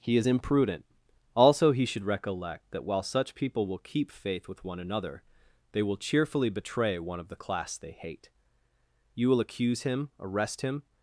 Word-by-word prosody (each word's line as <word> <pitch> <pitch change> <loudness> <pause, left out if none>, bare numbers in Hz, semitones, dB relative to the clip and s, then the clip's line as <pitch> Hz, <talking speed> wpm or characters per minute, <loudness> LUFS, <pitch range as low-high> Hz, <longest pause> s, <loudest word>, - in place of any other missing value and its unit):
He 120 -1 +3
is 120 - +3
imprudent. 130 +2 +3 0.5
Also 145 +5 +9
he 130 0 +2
should 115 -3 -4
recollect 100 -4 -4
that - - -7
while 95 -1 0
such 130 +7 -1
people 120 -6 -1
will 95 -1 -5
keep 150 -1 -3
faith 95 -3 -6
with 95 - -13
one 90 -1 -8
another, 95 +4 -5 0.5
they 105 - +2
will 100 -1 -1
cheerfully 145 +3 +2
betray 105 0 -1
one 90 +1 -7
of 85 - -11
the - - -12
class - - -5
they - - -14
hate." - - -13 0.8
"You 120 +2 +2
will 130 -3 +6
accuse 120 +1 -1
him, 140 +1 -2
arrest 100 +3 -3
him?" 140 +2 -3
115 Hz, 180 wpm, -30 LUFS, 95-130 Hz, 0.8 s, Also